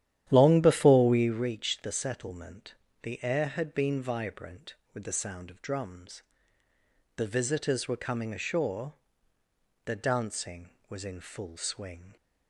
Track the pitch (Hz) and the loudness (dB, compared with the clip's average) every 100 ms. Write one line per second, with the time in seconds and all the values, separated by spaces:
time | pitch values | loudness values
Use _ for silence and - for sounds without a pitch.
0 | _ _ _ 127 147 165 160 - 147 131 | _ _ _ 8 10 8 6 8 8 8
1 | 120 120 117 110 123 110 - - 104 - | 8 4 2 -2 -4 -6 -8 -6 -6 -6
2 | 135 120 98 87 82 95 - - _ _ | -6 -8 -10 -12 -14 -16 -20 -20 _ _
3 | 117 123 123 139 147 151 156 139 139 139 | -12 -6 -2 0 -2 -4 -4 -2 -2 -2
4 | 127 117 107 - 87 90 - - _ 107 | -4 -4 -6 -8 -16 -14 -18 -20 _ -12
5 | 101 - 107 92 90 87 - 139 104 90 | -6 -6 -6 -10 -14 -14 -6 -6 -6 -14
6 | 90 - _ _ _ _ _ _ _ _ | -18 -20 _ _ _ _ _ _ _ _
7 | _ - 110 120 123 151 - 127 - 123 | _ -6 -2 -2 -2 -2 -2 -2 -2 -6
8 | - 117 110 101 - 175 127 95 135 - | -4 -4 -4 -6 -2 -2 0 -4 -8 -14
9 | _ _ _ _ _ _ _ _ - 107 | _ _ _ _ _ _ _ _ -8 -4
10 | 135 123 110 - - 87 87 _ _ 101 | 0 0 -2 -8 -10 -12 -18 _ _ -10
11 | 101 92 - - 92 82 - - 95 85 | -10 -10 -14 -12 -12 -8 -8 -8 -12 -14
12 | 90 104 _ _ | -20 -20 _ _